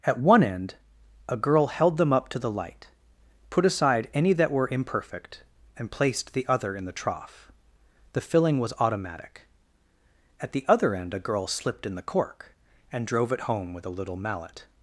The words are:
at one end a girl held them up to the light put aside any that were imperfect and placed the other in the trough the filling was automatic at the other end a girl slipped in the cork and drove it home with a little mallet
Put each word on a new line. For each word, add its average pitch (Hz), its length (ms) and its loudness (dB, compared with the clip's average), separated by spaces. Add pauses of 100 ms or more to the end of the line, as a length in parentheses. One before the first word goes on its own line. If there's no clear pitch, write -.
at 131 160 0
one 196 220 6
end 95 340 -2 (540)
a 123 80 -2
girl 147 300 4
held 160 300 2
them 156 140 2
up 131 180 2
to 131 100 -8
the 120 100 -4
light 95 400 -8 (600)
put 180 140 2
aside 135 480 2
any 175 200 4
that 160 180 2
were 131 200 2
imperfect - 720 -6 (320)
and 113 160 -10
placed - 420 -2
the - 140 -4
other 107 300 -2
in 98 80 -10
the 90 80 -10
trough - 580 -8 (600)
the 131 80 -2
filling 160 380 2
was 117 200 -4
automatic 98 720 -4 (880)
at - 140 -8
the 139 160 -4
other 202 260 4
end 90 180 -6
a 101 60 -6
girl 98 300 -2
slipped - 360 -6
in 98 100 -4
the 90 80 -8
cork - 520 -4 (380)
and 117 140 -4
drove 120 260 0
it 123 80 -4
home 95 320 -4
with 87 120 -12
a 92 40 -6
little 92 280 -6
mallet 95 500 -8 (160)